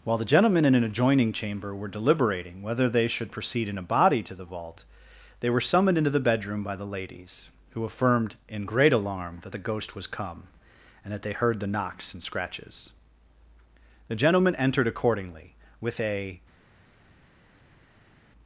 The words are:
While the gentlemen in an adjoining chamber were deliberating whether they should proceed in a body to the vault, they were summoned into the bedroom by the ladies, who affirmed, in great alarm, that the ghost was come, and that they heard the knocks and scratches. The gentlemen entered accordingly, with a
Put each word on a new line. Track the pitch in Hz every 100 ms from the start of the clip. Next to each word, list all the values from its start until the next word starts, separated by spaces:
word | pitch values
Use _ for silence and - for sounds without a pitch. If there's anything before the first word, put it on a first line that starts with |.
While | - 113
the |
gentlemen | 113 156 220 175
in | 147
an | 127
adjoining | 113 104 127 139 113
chamber | - 107 101 101
were | 101 101
deliberating | 104 113 160 113 92 87 92
whether | 104 117 127
they | 117 117
should | - 107
proceed | - - 120 104
in | 98
a |
body | 90 120 185 127
to | 98
the | 92
vault, | 87 90 82 - - - - - - -
they | 120
were | 120
summoned | - 175 196 170
into | 151
the | 143
bedroom | 127 113 101 104
by | 101
the | 98
ladies, | 101 98 92 90 92 - - _ _
who | 117
affirmed, | 110 - 127 120 110 - _
in | 107
great | 98 113 147
alarm, | 123 101 95 87 87
that | 101
the | 104
ghost | 92 107 - 104
was | -
come, | - 98 82 85 - _ - - _
and | 98
that | 101
they | 107
heard | 101 120 110
the | 101
knocks | 104 92 - -
and | 90
scratches. | - 101 87 - - - - - _ _ _ _ - - _ _ - _ _
The | 110
gentlemen | 147 185 185 -
entered | 131 131 117
accordingly, | - 123 104 92 80 82 _ - _
with | 117 -
a | 110 101 98 90 _ _ _ _ _ _ _ _ _ _ _ _ _ - _ _ _ _ _ _